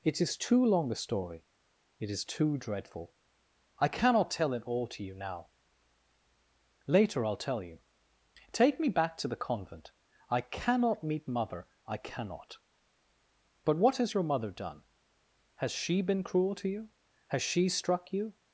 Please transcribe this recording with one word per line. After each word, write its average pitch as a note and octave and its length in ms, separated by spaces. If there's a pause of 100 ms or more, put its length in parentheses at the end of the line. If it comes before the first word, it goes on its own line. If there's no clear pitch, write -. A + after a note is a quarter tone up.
'It D#3 160
is - 180
too B3 280
long E3+ 280
a G#2 40
story, F2 500 (540)
it G#2 100
is G2+ 140
too D3+ 320
dreadful. G2 580 (680)
I D3 100
cannot A#3 400
tell D3 240
it A#2 100
all A#2+ 240
to - 160
you F#2+ 100
now. F#2+ 340 (1400)
Later D3 380
I'll G#2 120
tell A#2+ 240
you. E2+ 180 (720)
Take C#4+ 280
me D#4 80
back E3 300
to - 100
the A#2+ 80
convent. F#2+ 560 (380)
I B2 120
cannot A#3+ 640
meet D#3 240
mother. A2 400 (180)
I G#2+ 120
cannot.' - 600 (1080)
'But D#3 100
what A3+ 220
has A#3+ 160
your F#3+ 100
mother B2 280
done; D#2+ 320 (720)
has C3+ 140
she - 300
been F#3+ 240
cruel F#3+ 320
to - 140
you G#3+ 220 (360)
has C3+ 140
she F#3 260
struck - 460
you?' G#3 220 (180)